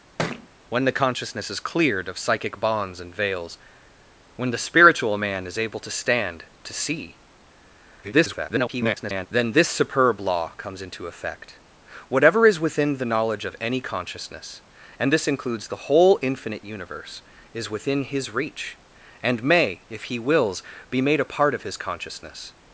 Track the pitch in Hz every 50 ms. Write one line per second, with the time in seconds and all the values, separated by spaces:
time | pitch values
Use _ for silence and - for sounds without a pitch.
0 | _ - - - - 180 - - - - - _ _ - 113 123 131 131 123 -
1 | 139 131 120 - 120 - - 120 - - 101 - - - - 165 165 135 104 92
2 | 90 95 90 - - - 117 110 - 104 - 101 113 110 110 107 101 92 90 87
3 | 90 90 87 101 104 98 95 90 85 85 - - - - - - - - - -
4 | - - - - - - - - 123 127 117 113 - - - 160 175 170 156 -
5 | 135 110 104 101 104 101 98 95 92 90 90 110 113 110 - 107 - 107 - -
6 | - - 123 120 107 87 85 82 - - - - - - - - - - 156 160
7 | 92 82 - - - _ - _ - - - - - - - - - - - -
8 | - 101 110 147 165 - - - 80 78 92 127 127 117 - 123 117 113 104 -
9 | - 104 101 95 92 - 104 120 120 117 107 151 170 - - - 139 - - 135
10 | 127 123 107 98 98 95 90 85 82 76 - - - 104 95 92 95 92 - -
11 | 90 85 - - - 82 78 - - - - - - - - - - - - -
12 | - - 123 131 139 156 180 226 226 220 196 160 160 156 - - 147 147 143 127
13 | 131 117 113 110 113 113 110 104 104 95 85 - 110 117 127 131 123 - 113 92
14 | 87 - - - - - 80 78 - - - - - - - - - - - -
15 | 117 135 147 160 - 156 143 131 - 127 117 107 - - 101 - - - 139 160
16 | 180 190 196 190 - 131 135 - - 113 107 - - 101 107 101 87 78 76 -
17 | - - - - - - - - - - - 113 110 101 107 104 - 139 139 139
18 | 135 120 139 139 127 - 104 120 156 - - - - - - - - - - -
19 | - - - - - 117 127 110 113 139 170 175 143 104 87 - - - 117 107
20 | - - 123 120 110 131 160 160 123 101 90 - - - - - - - - 127
21 | 131 143 156 139 127 - - - 147 147 127 107 - 101 - - - 95 87 82
22 | - 80 - - - 78 - - - - - - _ -